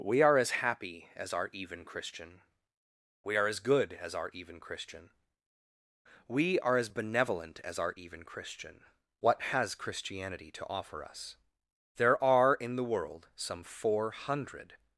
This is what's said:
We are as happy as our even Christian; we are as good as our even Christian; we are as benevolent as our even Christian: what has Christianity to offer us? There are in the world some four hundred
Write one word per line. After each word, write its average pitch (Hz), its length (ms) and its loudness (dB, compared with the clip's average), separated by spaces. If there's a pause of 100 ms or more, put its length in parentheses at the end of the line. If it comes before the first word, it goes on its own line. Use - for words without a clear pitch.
We 120 200 4
are 147 120 8
as 123 260 2
happy 95 540 -4
as 92 160 -8
our 92 220 -2
even 87 320 -10
Christian; 87 560 -12 (800)
we 104 140 0
are 104 80 4
as 107 140 -2
good 110 340 2
as 87 220 -8
our 85 180 -6
even 85 260 -14
Christian; 85 520 -14 (1160)
we 165 340 2
are 123 140 2
as 120 140 2
benevolent 110 800 -2
as 87 120 -6
our 87 180 -2
even 87 260 -16
Christian: - 600 -14 (340)
what 117 320 4
has 123 240 0
Christianity 95 800 -8
to - 160 -10
offer 85 360 -6
us? - 320 -14 (600)
There 120 260 6
are 131 320 8
in 123 220 -4
the 127 100 -2
world 82 480 -2
some 87 300 -8
four 110 480 0
hundred - 600 -6 (240)